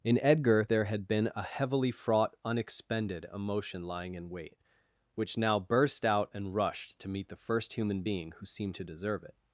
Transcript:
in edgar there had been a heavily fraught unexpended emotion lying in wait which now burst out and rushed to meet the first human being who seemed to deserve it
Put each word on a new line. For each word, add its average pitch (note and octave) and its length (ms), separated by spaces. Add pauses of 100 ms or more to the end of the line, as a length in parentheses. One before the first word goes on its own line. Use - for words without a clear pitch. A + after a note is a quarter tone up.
in A#2 200
edgar B2+ 420
there A2 180
had G2+ 220
been G#2+ 300
a G#2+ 60
heavily C3 500
fraught A2 520
unexpended A2 920
emotion G2+ 500
lying F2+ 300
in F2 160
wait F2 260 (600)
which A2 220
now A2 200
burst A#2+ 480
out G#2 260
and G2 220
rushed - 460
to - 80
meet G2 220
the F2+ 60
first - 380
human G2+ 300
being F2+ 380
who G2+ 60
seemed G2 300
to F#2 100
deserve F2 380
it - 120 (180)